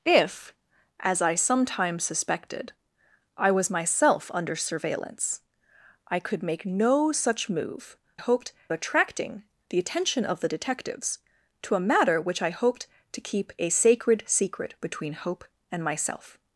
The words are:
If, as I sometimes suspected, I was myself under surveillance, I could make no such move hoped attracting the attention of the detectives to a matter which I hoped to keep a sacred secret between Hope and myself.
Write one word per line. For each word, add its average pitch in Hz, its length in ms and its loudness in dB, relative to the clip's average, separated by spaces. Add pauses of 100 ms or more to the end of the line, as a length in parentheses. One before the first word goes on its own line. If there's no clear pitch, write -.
If, 277 480 4 (460)
as 185 220 0
I 170 140 2
sometimes 185 680 0
suspected, - 720 -4 (640)
I 196 140 4
was 190 180 2
myself 180 640 2
under 175 220 -2
surveillance, - 880 -4 (680)
I 180 120 -2
could 180 240 -4
make 165 220 -4
no 240 460 2
such - 380 -2
move - 480 -6 (180)
hoped - 380 0 (180)
attracting - 720 -2 (260)
the 180 80 0
attention 277 480 0
of 170 140 -2
the 165 80 -2
detectives - 720 -4 (440)
to 214 120 0
a 180 40 2
matter 190 400 4
which 180 220 -2
I 170 80 0
hoped - 380 0 (240)
to - 100 -10
keep - 360 -4
a 170 120 -2
sacred 226 560 4
secret - 540 -2
between 151 340 -6
Hope 175 300 -6 (260)
and 170 140 -4
myself. - 540 -4 (180)